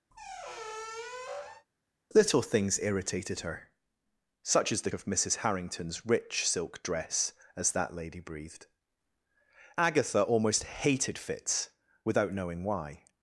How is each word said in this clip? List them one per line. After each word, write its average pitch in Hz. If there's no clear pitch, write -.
Little 196
things 98
irritated 95
her 80
such -
as 107
the 98
of -
Missus -
Harrington's 90
rich -
silk -
dress -
as 92
that 92
lady 82
breathed. 80
Agatha 151
almost 110
hated -
Fitz, -
without 107
knowing 87
why. 82